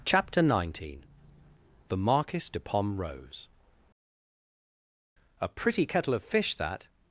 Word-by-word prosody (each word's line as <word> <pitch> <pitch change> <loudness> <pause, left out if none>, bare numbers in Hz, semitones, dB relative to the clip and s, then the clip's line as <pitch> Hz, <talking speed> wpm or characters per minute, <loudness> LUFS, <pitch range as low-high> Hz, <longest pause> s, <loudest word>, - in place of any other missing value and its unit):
CHAPTER 185 +3 +4
NINETEEN. 80 - 0 0.8
THE 95 - -2
"MARQUIS 140 - +1
DE - - -6
POMME 100 -1 -2
ROSE." 70 -8 -10 1.9
"A - - -1
pretty 225 -7 +1
kettle 150 -6 +1
of 115 - -4
fish 220 -2 +2
that!" - - -5
125 Hz, 110 wpm, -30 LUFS, -, 1.9 s, CHAPTER